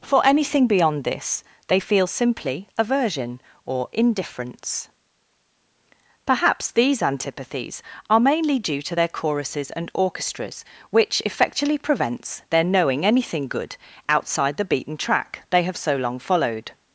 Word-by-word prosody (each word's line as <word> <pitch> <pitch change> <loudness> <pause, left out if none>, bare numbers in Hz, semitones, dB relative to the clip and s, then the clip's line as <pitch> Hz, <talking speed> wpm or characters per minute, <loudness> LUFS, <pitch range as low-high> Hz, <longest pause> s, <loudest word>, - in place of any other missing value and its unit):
For 270 -1 +3
anything 280 -1 +5
beyond 160 - +3
this - - -2 0.2
they 185 - +4
feel 195 -1 +2
simply 195 - -1
aversion 210 - -1 0.3
or 130 -1 -3
indifference. 190 - -2 1.4
Perhaps - - +2
these 255 +2 +3
antipathies 135 -1 -4 0.3
are 220 +1 +6
mainly 285 +1 +3
due 150 -9 -2
to 170 +4 -5
their 170 0 +3
choruses 145 -3 -4
and 170 0 -7
orchestras, 185 -1 -3 0.3
which 450 -1 +3
effectually 295 +1 +1
prevents 280 - -2
their 165 0 +4
knowing 175 -4 +2
anything 210 - +2
good - - -6 0.3
outside 140 +1 +1
the 205 - 0
beaten 155 -3 -2
track - - -1
they 180 -1 +4
have 180 0 -4
so 145 -3 0
long 125 -1 -3
followed. 125 -9 -1
180 Hz, 130 wpm, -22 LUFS, -, 1.4 s, are